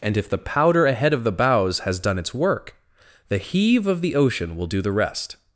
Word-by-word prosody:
"And 105 Hz, 0 st, -2 dB
if 105 Hz, -1 st, -2 dB
the -, -, -3 dB
powder 165 Hz, +3 st, +3 dB
ahead 140 Hz, +3 st, +2 dB
of 135 Hz, -6 st, -1 dB
the 115 Hz, -, 0 dB
bows 100 Hz, -4 st, +2 dB
has 95 Hz, -2 st, -3 dB
done 100 Hz, 0 st, -1 dB
its 85 Hz, -, -4 dB
work, -, -, -2 dB, 0.5 s
the 100 Hz, -, -1 dB
heave 205 Hz, -, +1 dB
of 190 Hz, -3 st, 0 dB
the 175 Hz, -4 st, -2 dB
ocean 110 Hz, -12 st, +1 dB
will 90 Hz, +1 st, -6 dB
do 95 Hz, +3 st, -3 dB
the 100 Hz, -, -2 dB
rest." 105 Hz, +1 st, -2 dB
110 Hz, 225 wpm, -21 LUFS, 95-150 Hz, 0.5 s, powder